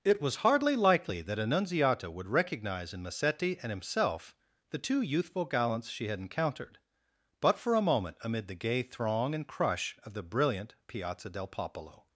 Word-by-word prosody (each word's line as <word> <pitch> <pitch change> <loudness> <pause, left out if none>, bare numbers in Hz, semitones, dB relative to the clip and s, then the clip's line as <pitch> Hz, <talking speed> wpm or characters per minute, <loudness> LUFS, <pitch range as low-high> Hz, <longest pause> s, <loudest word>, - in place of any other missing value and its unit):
It 205 0 +5
was 140 -3 0
hardly 285 +6 +5
likely 185 - +4
that 105 +5 -4
Annunziata 135 - +2
would 90 +3 -10
recognize 105 - 0
in 90 -2 -9
Massetti 150 - 0
and 120 - -6
himself 105 - -1 0.4
the - - -4
two 270 +1 +1
youthful 175 - -1
gallants 120 -4 0
she 110 - -5
had 105 -2 -3
encountered 140 - -3 0.6
but - - +5
for 235 - 0
a 220 - +5
moment 115 - +1
amid 115 -3 -3
the 95 - -9
gay 115 +8 0
throng 120 +3 -1
and 155 -2 -5
crush - - -1
of 110 - -14
the 105 -1 -7
brilliant 115 +1 0
Piazza - - -7
del - - -7
Popolo. - - -9
120 Hz, 175 wpm, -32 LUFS, 105-175 Hz, 0.6 s, It